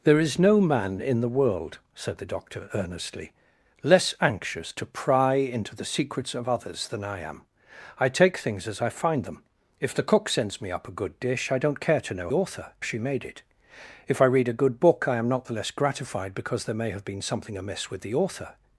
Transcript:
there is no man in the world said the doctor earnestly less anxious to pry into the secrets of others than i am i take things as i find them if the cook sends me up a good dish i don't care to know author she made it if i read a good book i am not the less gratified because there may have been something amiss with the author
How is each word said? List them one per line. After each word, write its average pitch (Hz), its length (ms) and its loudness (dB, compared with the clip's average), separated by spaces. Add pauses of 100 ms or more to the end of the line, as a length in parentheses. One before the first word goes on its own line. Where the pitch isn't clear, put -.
there 151 160 8
is 160 200 0
no 208 200 8
man 110 400 2
in 120 220 0
the 120 80 0
world 110 480 0 (160)
said - 240 -8
the 101 80 -12
doctor - 480 -10
earnestly 87 600 -6 (500)
less 175 360 4
anxious 98 540 -2
to - 120 -6
pry 131 500 2
into 123 400 -2
the - 100 -8
secrets - 480 -4
of 120 160 -4
others 113 380 -4
than 104 160 -6
i 101 160 -6
am 78 240 -10 (560)
i 131 100 4
take 180 280 4
things 101 300 -4
as 104 140 -6
i 120 80 0
find 160 360 0
them - 180 -12 (360)
if 135 140 -2
the - 80 0
cook 208 260 4
sends 107 320 -2
me 95 120 -6
up 87 160 -6
a 92 100 -12
good 95 220 -6
dish 127 320 -2
i 131 80 0
don't 147 200 0
care 147 220 2
to - 140 -8
know 90 180 -6
author - 480 -4
she - 180 -6
made 131 240 -4
it - 200 -14 (640)
if 139 120 2
i 135 40 10
read 127 240 4
a 117 40 -2
good 123 280 2
book 170 260 6
i 131 80 2
am 117 140 0
not 127 160 0
the - 80 -8
less 107 180 -4
gratified 113 640 -2
because - 300 -6
there 110 180 -4
may 113 80 -2
have 101 140 -10
been 98 160 -8
something 107 360 -6
amiss 95 320 -8
with 95 120 -10
the 98 140 -6
author - 420 -4 (220)